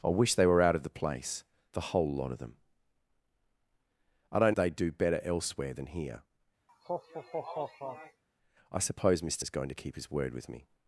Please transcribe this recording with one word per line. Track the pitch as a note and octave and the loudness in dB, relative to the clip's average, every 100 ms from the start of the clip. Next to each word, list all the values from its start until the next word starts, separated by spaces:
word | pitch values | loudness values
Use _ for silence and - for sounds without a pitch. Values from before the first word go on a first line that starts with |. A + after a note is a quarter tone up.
"I | - | 2
wish | F2+ A#2+ | 4 4
they | - F2+ | 6 6
were | F2 | 8
out | F2 | 6
of | E2 | 4
the | C#2+ | -2
place, | - D#2 C2 - - _ _ _ | -4 -4 -4 -8 -10 _ _ _
the | G2+ | -8
whole | - F#2+ D2+ | 0 0 0
lot | C#2 C2 | -2 -4
of | B1+ | -6
them." | A#1 A1 _ _ _ _ _ _ _ _ _ _ _ _ _ _ _ _ _ | -10 -16 _ _ _ _ _ _ _ _ _ _ _ _ _ _ _ _ _
"I | G#2 | 4
don't | A2 | 4
they'd | G2+ F2+ | 4 2
do | D#2 F2 | 2 -2
better | D#2+ F2 E2 | 2 0 2
elsewhere | F2 F2 - - C#2 | 0 -2 -2 -4 -6
than | C2 | -6
here. | C2+ E2+ C#2+ A1+ _ _ _ _ _ _ - F3 _ D#3+ - E3 D#3 D#3+ C#3 - C3+ B2+ - _ _ _ _ _ _ | -8 -8 -8 -10 _ _ _ _ _ _ -8 -8 _ -16 -8 -8 -6 -6 -8 -8 -12 -10 -16 _ _ _ _ _ _
I | F2 | -4
suppose | - - G2+ F2 | -4 2 4 4
Mister | D#2+ - | 0 -6
Is | C2+ | -6
going | - C2+ | -6 -6
to | C2 | -8
keep | C#2+ | -10
his | C2+ - | -10 -6
word | D2 C2 | -4 -4
with | A#1+ A#1+ | -6 -12
me." | A#1+ - _ | -14 -16 _